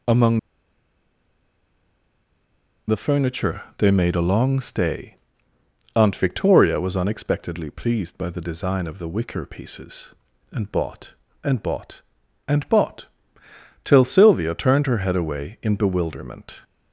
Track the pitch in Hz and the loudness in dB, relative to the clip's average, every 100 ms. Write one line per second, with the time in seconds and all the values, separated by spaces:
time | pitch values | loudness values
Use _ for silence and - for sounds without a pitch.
0 | - 117 117 113 _ _ _ _ _ _ | 2 2 4 2 _ _ _ _ _ _
1 | _ _ _ _ _ _ _ _ _ _ | _ _ _ _ _ _ _ _ _ _
2 | _ _ _ _ _ _ _ _ - 107 | _ _ _ _ _ _ _ _ -4 -2
3 | - 143 131 - 85 80 - - 101 98 | 0 0 0 -2 -4 -4 -14 0 4 4
4 | 87 85 85 101 131 135 - - 85 71 | 2 2 0 2 0 -2 -4 -2 -2 -4
5 | - _ _ _ _ _ _ _ _ 113 | -10 _ _ _ _ _ _ _ _ 2
6 | 107 - 90 - 190 180 90 80 92 92 | 2 2 -2 0 4 6 6 2 -2 -2
7 | 92 107 - - - 80 78 - 120 117 | -2 -4 -4 -4 -4 -8 -10 -6 -2 -2
8 | 87 _ 92 87 82 80 92 95 82 95 | -4 _ -6 -6 -8 -6 -4 -4 -4 -6
9 | 82 92 117 90 71 - - - - - | -6 -6 -6 -8 -10 -12 -14 -14 -12 -12
10 | - _ _ _ _ 135 101 87 64 - | -12 _ _ _ _ -8 -4 -4 -4 -8
11 | - _ _ _ 151 127 85 73 - - | -20 _ _ _ -4 -2 -2 -6 -8 -20
12 | _ _ _ _ - 147 - 220 - - | _ _ _ _ -2 -2 2 0 0 -6
13 | - _ _ _ - - - _ - 139 | -20 _ _ _ -20 -20 -20 _ 4 4
14 | 131 - 214 123 82 85 131 139 143 113 | 6 6 6 6 0 0 2 2 0 -2
15 | 95 90 80 71 76 110 110 104 101 90 | 0 -2 -2 -4 -8 -4 -2 0 0 0
16 | 82 73 64 50 - - _ _ _ | -2 -6 -12 -14 -16 -20 _ _ _